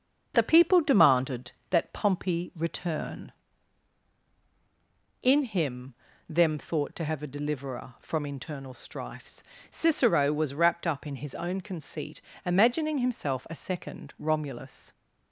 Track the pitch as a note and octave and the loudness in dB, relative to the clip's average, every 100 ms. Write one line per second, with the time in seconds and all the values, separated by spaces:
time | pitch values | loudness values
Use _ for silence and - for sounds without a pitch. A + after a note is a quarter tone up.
0 | _ _ _ - A3 E4 E4 F#4 D4 A3 | _ _ _ 0 6 6 8 4 6 6
1 | D3+ B2+ C3 B2 - _ _ F3 - - | 8 6 0 -6 -8 _ _ 0 0 -2
2 | G#3 F#3 F#3+ E3+ F3+ D#3+ D#3+ - F3+ D3+ | 0 0 0 -2 -4 -4 -4 -2 -4 -2
3 | C3 - B2 _ _ _ _ _ _ _ | -4 -8 -12 _ _ _ _ _ _ _
4 | _ _ _ _ _ _ _ _ _ _ | _ _ _ _ _ _ _ _ _ _
5 | _ _ B3 C#4+ B3+ F#3+ C#3+ B2 B2+ - | _ _ 2 2 2 0 -2 -4 -12 -16
6 | _ _ - D#3+ D#3+ D3+ - D#3+ C#3+ - | _ _ -4 2 2 2 -2 -2 -2 -4
7 | D3+ D3+ C#3+ C#3+ D3 C#3 C3+ B2 B2 - | -4 -4 -6 -6 -4 -4 -4 -8 -10 -18
8 | - D#3+ D3 C#3 - C#3+ C3+ B2 - C#3+ | -4 -4 -2 -6 -8 -8 -8 -12 -10 -8
9 | B2 A#2+ - - _ - - - E4 - | -8 -10 -14 -16 _ -20 -16 0 2 4
10 | A#3+ E3 C#3+ D3+ D3+ C#3+ E3+ - F3 C#3+ | 4 4 2 2 -2 2 2 2 -4 -4
11 | D3+ C3+ C#3 - F3 F#3+ F#3 F3 - - | -6 -8 -8 -6 -4 -6 -6 -8 -6 -8
12 | C#3+ - - - - F3 A#3+ C#4+ D#4 D4+ | -8 -12 -18 -10 0 4 4 2 -2 0
13 | B3 - C#3+ C3 - D#3+ - F3+ - - | 0 -2 -2 -4 -4 -10 -6 -6 -6 -10
14 | C#3 - D3 D#3 D3 B2 C3 - - _ | -12 -6 0 0 -2 -8 -10 -14 -16 _
15 | _ _ _ | _ _ _